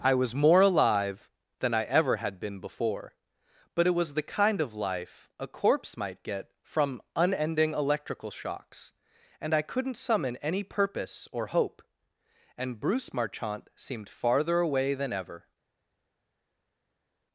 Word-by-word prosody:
I 130 0 +6
was 130 -2 +1
more 155 +7 +7
alive 100 - +4 0.3
than 125 -3 +1
I 110 - +3
ever 145 +3 +4
had 95 -2 -5
been 100 0 -6
before, 95 - -4 0.6
but 170 - +4
it 180 - +5
was 170 -4 -1
the 155 - +1
kind 205 0 +2
of 140 -8 -1
life 95 -4 -5
a - - -5
corpse - - +1
might - - -6
get 100 -1 -6
from 140 -5 -1 0.2
unending 155 -3 +2
electrical 150 0 -2
shocks - - -8 0.5
and 155 +1 -2
I 155 - +5
couldn't 260 +7 -3
summon 140 - +1
any 180 +7 -2
purpose 200 - -2
or - - -3
hope - - 0 0.7
and 125 -3 -5
Bruce 240 - 0
Marchant 110 -3 -4
seemed 110 -6 -6
farther 150 +8 +2
away 140 -4 +2
than 140 -1 -3
ever. 95 -3 -7
145 Hz, 140 wpm, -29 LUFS, 110-170 Hz, 0.7 s, more